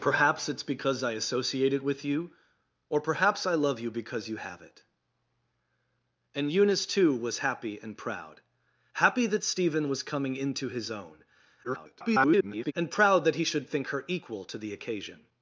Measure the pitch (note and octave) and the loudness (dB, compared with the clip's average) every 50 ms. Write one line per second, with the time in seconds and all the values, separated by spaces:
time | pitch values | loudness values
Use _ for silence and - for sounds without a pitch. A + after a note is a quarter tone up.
0 | - C#3+ C#3 D3 D3 D3 D#3 - - - C#3 C#3 - - C#3 C3+ - C3+ C3+ A#2 | 2 2 4 4 4 4 4 0 -4 -6 -6 -6 -4 -6 -6 -2 0 -2 0 0
1 | B2+ A#2+ A2 A2 - - B2+ B2+ B2 - - C3 C3 C3+ C3+ C#3 C3+ C#3+ C#3 C#3 | -2 -4 -4 -4 -4 -2 -2 -2 -2 -2 0 2 2 2 2 0 0 -2 -4 -2
2 | - C#3+ C#3+ D3+ F3 F3 _ _ _ _ _ _ _ _ _ _ _ _ D3 D3 | -2 -2 -2 -2 -4 -6 _ _ _ _ _ _ _ _ _ _ _ _ -2 0
3 | D3 D#3 D3 - F#3 G3+ G3+ - - F#3 E3+ D#3+ C#3+ C#3+ C3+ A2+ A#2 A#2 G#2+ A#2 | 0 0 0 4 4 2 2 2 -2 0 2 2 2 0 0 -2 -4 -4 -4 -6
4 | A2 - C3 A#2 G#2+ A2+ A2 G2+ - F#2+ F2+ E2+ E2 D#2 _ - _ _ _ _ | -6 -4 -6 -6 -6 -6 -8 -8 -8 -12 -14 -14 -18 -20 _ -20 _ _ _ _
5 | _ _ _ _ _ _ _ _ _ _ _ _ _ _ _ _ _ _ _ _ | _ _ _ _ _ _ _ _ _ _ _ _ _ _ _ _ _ _ _ _
6 | _ _ _ _ _ _ _ C#3 C#3+ D3 D#3 F#3+ G3+ G3+ G3 - - - - G3+ | _ _ _ _ _ _ _ -4 -2 0 4 4 6 6 4 2 -2 -2 2 4
7 | F#3 D#3 C3+ A#2 A#2 A#2+ A2 - - C3+ B2 - - A2 G#2 G#2 - A2 G2+ - | 4 4 4 2 -2 -4 -4 -2 -2 -2 -2 -2 -6 -8 -8 -8 -10 -12 -12 -8
8 | - A#2+ G#2 F2+ D#2+ D#2 D#2 - _ _ _ _ _ _ _ _ _ _ _ - | -8 -6 -6 -6 -10 -14 -18 -20 _ _ _ _ _ _ _ _ _ _ _ 4
9 | D#3+ G3 - B3+ A#3+ G3+ G3+ G#3 - - - F#3 F3+ E3+ D3 D#3 D3+ C#3+ C3+ B2+ | 4 4 4 4 2 2 0 0 -2 -2 -2 0 0 2 2 0 0 0 -2 -4
10 | - - D3+ C#3+ C#3 C3 C3 C3+ C3+ C#3 C3+ - C#3 A#2+ A2 B2 G#2+ G#2+ A2 G#2 | -4 -4 -4 -2 -2 -2 -4 -2 -2 -2 -2 -2 -6 -4 -6 -6 -6 -6 -8 -8
11 | F#2 D#2+ D#2 D#2 - _ _ _ _ _ _ _ - - - - D#3 D3+ _ - | -10 -14 -18 -20 -20 _ _ _ _ _ _ _ -6 -6 -6 -6 -8 -18 _ -6
12 | - A#3 A3+ E3+ C3 C#3+ E3+ G3+ F#3+ G3 G#3 A2+ A#2+ D#3 - F3 F3 - - - | -2 2 4 4 6 6 6 6 4 2 -2 -4 -6 -4 -2 -2 -2 -2 4 4
13 | G#3+ G3 G3 F3 D3 D#3+ D3+ D#3+ E3 - - D3 B2+ - - C#3+ C3 - - C3+ | 6 6 6 6 6 4 2 2 -2 0 0 -2 -4 -2 -4 -2 -2 -2 -6 -6
14 | - - F3+ F3 - - A2+ G2 F#2 - - A2 A2 G#2+ G2+ G2 - - A2+ G2+ | -4 -4 -6 -6 -6 -8 -10 -10 -8 -10 -10 -8 -6 -8 -8 -8 -6 -6 -6 -6
15 | F2 - D#2+ D#2 _ _ _ _ | -6 -10 -14 -18 _ _ _ _